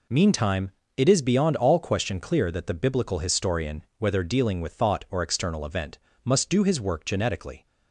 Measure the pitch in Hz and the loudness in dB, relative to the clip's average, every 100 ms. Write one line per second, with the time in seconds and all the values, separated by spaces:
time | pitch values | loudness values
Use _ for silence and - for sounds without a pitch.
0 | _ 123 202 175 104 95 95 _ _ - | _ 4 4 4 2 0 -4 _ _ 0
1 | 135 196 127 123 160 - 127 170 - 95 | 4 4 4 2 2 2 2 2 2 -2
2 | - 95 - 165 90 85 - 87 135 131 | 0 -6 -2 0 0 -2 -6 -2 0 0
3 | - 90 87 - 98 85 78 78 - _ | -2 -4 -2 -2 -2 -2 -4 -8 -12 _
4 | 104 95 82 127 117 92 82 - 113 92 | -2 0 0 0 0 -2 -6 0 0 0
5 | - 92 85 - 90 80 76 85 73 - | -4 -4 -4 -4 -4 -6 -6 -6 -6 -12
6 | _ _ 117 135 - 190 190 160 95 82 | _ _ -2 -2 2 2 2 0 -2 -4
7 | - 98 117 - 71 64 _ _ _ | -4 -2 -2 -4 -10 -16 _ _ _